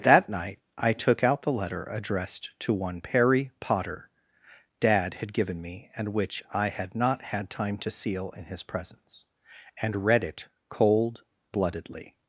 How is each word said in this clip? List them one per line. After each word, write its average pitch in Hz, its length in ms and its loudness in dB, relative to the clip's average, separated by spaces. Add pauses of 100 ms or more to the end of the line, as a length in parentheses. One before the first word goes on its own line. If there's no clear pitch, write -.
That 147 280 8
night 95 280 -6 (220)
I 113 140 2
took - 300 2
out 131 200 2
the 151 80 0
letter 95 320 -4
addressed 101 680 -4 (120)
to - 120 0
one 90 280 -2
Perry 131 600 2
Potter, 87 480 -2 (720)
dad 98 360 2
had 104 180 -8
given 92 260 0
me 85 340 -12
and 104 200 -4
which 101 280 -2 (100)
I 101 180 0
had 95 260 -8
not 123 260 0
had 101 280 -6
time 104 300 -4
to 107 100 -4
seal 95 400 -4
in 95 160 -14
his 92 160 -8
presence, - 640 -10 (560)
and 101 240 -2
read 113 180 6
it - 240 -10 (220)
cold 110 540 2 (280)
bloodedly. 87 640 -4 (120)